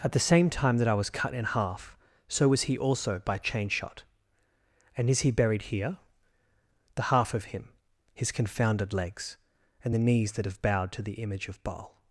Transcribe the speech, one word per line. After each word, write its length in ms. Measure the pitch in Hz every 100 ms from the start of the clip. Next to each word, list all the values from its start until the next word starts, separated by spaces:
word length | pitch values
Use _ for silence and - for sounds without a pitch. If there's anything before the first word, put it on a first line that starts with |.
At 100 | -
the 60 | 135
same 300 | - 170 175
time 280 | - 135 120
that 100 | 117
I 60 |
was 160 | 104 101
cut 240 | - -
in 120 | 127
half, 520 | 107 123 98 90 - - _ _ _
so 200 | - 139
was 160 | 135
he 140 | - -
also 420 | 135 131 - 92
by 180 | - 98
chain 320 | - 113 101
shot." 340 | - - - - _ _ _ _ _ _ _ _ -
"And 120 | 120
is 120 | 131
he 100 | 139
buried 300 | 117 113 107
here?" 380 | - 101 113 190 _ _ _ _ _ _ _ _ _
"The 80 | -
half 300 | - 127 113
of 120 | 113
him 280 | - 98 - _ _ _ _
his 180 | - 113
confounded 640 | - 110 - 113 107 98
legs, 440 | 101 90 - - - _ _ _ _
and 120 | 123
the 60 | 113
knees 340 | 117 120 104
that 120 | -
have 160 | 98 95
bowed 300 | 107 98 92
to 100 | -
the 180 | 101 107
image 280 | 107 98 -
of 140 | 95
Baal." 380 | - 85 90 _ _